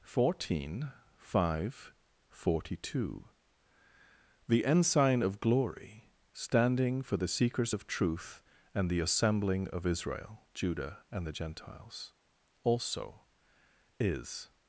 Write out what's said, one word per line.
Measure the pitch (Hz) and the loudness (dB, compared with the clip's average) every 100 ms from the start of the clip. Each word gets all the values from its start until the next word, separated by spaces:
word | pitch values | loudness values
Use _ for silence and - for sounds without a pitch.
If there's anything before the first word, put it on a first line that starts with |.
Fourteen, | - 127 127 185 - 82 69 95 143 - _ | -4 2 2 0 -2 -2 -2 -6 -8 -10 _
five, | _ - 107 85 78 101 - - _ _ _ _ | _ -2 2 2 0 -4 -8 -20 _ _ _ _
forty | - - 80 - 85 - | -4 0 0 -2 -8 -6
two | 135 92 50 - _ _ _ _ _ _ _ - _ _ _ - | -4 -4 -6 -14 _ _ _ _ _ _ _ -20 _ _ _ 2
the | 117 | 4
Ensign | - 165 170 151 135 123 | 6 4 4 4 4 4
of | 95 101 | 2 2
Glory | 113 123 113 - - 107 - _ _ | 2 4 2 -6 -14 -20 -20 _ _
standing | - - 120 120 127 127 131 | -14 2 4 4 2 0 -2
for | 131 92 | -2 -2
the | 90 | 0
seekers | - 120 - 117 | 2 2 2 -2
of | 101 | -2
truth | - - 90 80 - - _ _ _ | -6 0 0 0 -6 -16 _ _ _
and | 104 90 | -2 0
the | 87 | 0
assembling | 82 - 110 107 98 95 95 | 0 2 2 2 0 0 -2
of | 87 | -2
Israel, | 90 85 - - - 110 _ | 0 0 -2 -8 -10 -18 _
Judah | - 92 78 69 - _ | -4 -2 -2 -6 -10 _
and | 98 82 | -6 -6
the | |
Gentiles | 76 80 80 - - 110 - - _ _ _ _ _ | -6 -8 -8 -14 -16 -16 -16 -16 _ _ _ _ _
(also | 120 120 - - 50 - _ _ _ _ _ _ _ _ | 0 0 -2 -6 -8 -12 _ _ _ _ _ _ _ _
Is. | 104 71 58 - - _ | 0 0 -6 -14 -14 _